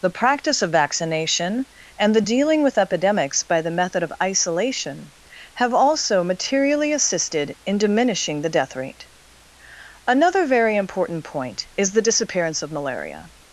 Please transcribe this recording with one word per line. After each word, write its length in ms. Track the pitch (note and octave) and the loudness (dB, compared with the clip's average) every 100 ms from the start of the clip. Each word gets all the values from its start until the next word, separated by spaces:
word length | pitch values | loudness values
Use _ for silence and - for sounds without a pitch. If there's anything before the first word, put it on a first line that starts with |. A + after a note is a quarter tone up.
The 80 | F#3 | -2
practice 540 | - A#3+ C#4+ D#4 C#4 | 0 0 2 -2 -2
of 80 | F#3 | 2
vaccination, 960 | D#3+ C#3+ - E3 D#3+ D#3+ - F3 A3+ C4+ - - | 2 2 -2 -2 -2 -2 -2 -2 -4 -6 -12 -20
and 200 | - G#3 | 0 4
the 60 | A3 | 4
dealing 440 | G3+ B3 D4 D#4 | 2 2 2 4
with 160 | C#4+ A#3 | 2 2
epidemics 640 | F#3+ F3 F#3 G#3 C#3 - | 0 2 2 2 0 -4
by 180 | - E3+ | 0 0
the 80 | E3 | 0
method 320 | E3+ F3+ F3+ | -2 0 -2
of 120 | E3 - | -4 -2
isolation, 880 | F#3 F#3+ F#3 E3 A#3+ C4 D3+ D3+ C#3+ - - - - | -2 -2 -2 -2 -2 -4 -8 -12 -16 -20 -20 -20 -18
have 180 | - B3 | -4 0
also 500 | A#3+ C4+ D4+ - G3 | 4 4 2 2 2
materially 720 | F3 F#3 - C4+ C#4 D4 D4+ | 2 -2 0 2 2 2 0
assisted 640 | D4+ - F3 - D#3+ D3 - | 0 0 -2 -2 -2 -4 -6
in 140 | - G3+ | -4 0
diminishing 640 | G#3 G#3 B3 F#3 - D3+ | 2 2 2 0 -4 -4
the 80 | D#3+ | 0
death 280 | D#3 C3+ C3 | 0 0 -6
rate. 320 | C3 - - - - - - - - - - - - | -10 -12 -20 -20 -20 -20 -20 -20 -20 -20 -20 -8 0
Another 400 | B3+ F4 F#4+ D#4 | 4 4 4 2
very 300 | B3 A3+ G#3 | 4 4 2
important 480 | F#3+ F#3+ F3 E3 | -2 -2 -2 -4
point 420 | - D3 B2+ - - - | -6 -8 -6 -10 -8 -2
is 140 | G3 | 0
the 100 | G#3 | 2
disappearance 600 | G#3+ A3 A3+ F#3 E3 D#3 | 2 0 -2 -2 -2 -4
of 80 | D#3+ | -6
malaria. 580 | D#3 C#3 A2+ D2+ D2+ - - - | -6 -6 -6 -10 -14 -18 -20 -20